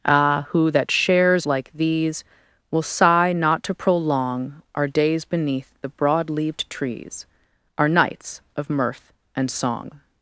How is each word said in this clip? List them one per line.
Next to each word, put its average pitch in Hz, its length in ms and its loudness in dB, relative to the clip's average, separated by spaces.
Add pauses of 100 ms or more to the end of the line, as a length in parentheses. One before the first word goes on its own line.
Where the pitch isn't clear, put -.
Ah, 147 440 4
who 160 220 2
that 143 200 0
shares 180 540 2
like 135 300 -2
these 160 500 -2 (460)
Will 160 120 0
sigh 175 500 4
not 165 320 0
to 190 100 -6
prolong 143 880 -2 (120)
Our 147 140 -2
days 156 360 0
beneath 143 560 -4
the 135 80 -8
broad 156 420 0
leaved 156 400 -4
trees, - 560 -8 (500)
Our 151 120 2
nights - 520 0 (160)
of 147 140 -6
mirth 131 420 -4 (240)
and 135 140 -2
song? 123 500 -6 (220)